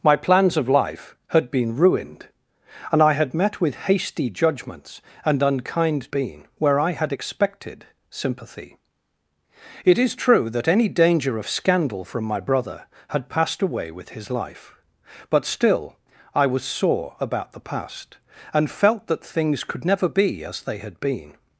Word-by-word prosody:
My 150 -1 +7
plans 185 +1 +4
of 135 -4 0
life 140 +1 +1
had 160 -7 +2
been 120 -4 -1
ruined, 180 +7 +2 0.6
and 155 -1 +6
I 155 0 +6
had 150 -2 -1
met 200 +5 0
with 155 -1 -2
hasty 165 - 0
judgments 145 - -3 0.2
and 140 -2 +2
unkind 140 +2 0
been 140 -3 -5
where 145 -2 +3
I 160 +4 +2
had 155 -3 -3
expected 200 +8 -4 0.2
sympathy. - - -8 1.1
It 360 -5 +7
is 250 0 +2
true 240 - +4
that 120 +3 -4
any 210 +6 +4
danger 165 -9 +3
of 110 - -7
scandal 145 - 0
from 115 -2 -6
my 110 -1 -3
brother 135 -2 -2 0.2
had 145 -3 -4
passed 160 0 -1
away 175 - -2
with 90 +2 -14
his 110 +2 -12
life; 125 -1 -7 0.6
but - - +3
still, - - +1 0.4
I 140 -1 +4
was 130 -1 -2
sore - - -1
about - - -4
the - - -16
past, - - -9 0.4
and 150 0 +2
felt 210 -1 +2
that 165 - -2
things 155 -3 -1
could - - -8
never 190 -1 +2
be 195 +2 +1
as - - -8
they - - -6
had - - -12
been. - - -5
155 Hz, 160 wpm, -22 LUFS, 130-180 Hz, 1.1 s, My